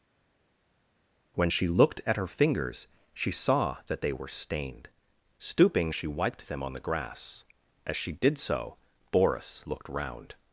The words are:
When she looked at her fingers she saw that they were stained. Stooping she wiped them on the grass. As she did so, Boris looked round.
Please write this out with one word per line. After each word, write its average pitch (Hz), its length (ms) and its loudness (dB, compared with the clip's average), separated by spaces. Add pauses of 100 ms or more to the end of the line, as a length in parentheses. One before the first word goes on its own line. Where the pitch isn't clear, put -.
(1300)
When 87 140 4
she 90 180 2
looked 92 400 4
at 110 100 2
her 95 120 -2
fingers 98 580 0 (260)
she - 200 -4
saw 117 460 2 (100)
that 80 140 -2
they 73 100 2
were 65 160 -6
stained. - 600 -6 (500)
Stooping 92 540 4
she 78 180 -4
wiped 76 400 -4
them 71 140 -6
on 67 120 -6
the 65 60 -8
grass. - 640 -6 (400)
As 78 120 -4
she - 140 -4
did 147 260 2
so, 58 380 -2 (360)
Boris 80 540 4
looked - 240 -6
round. 65 460 -8 (180)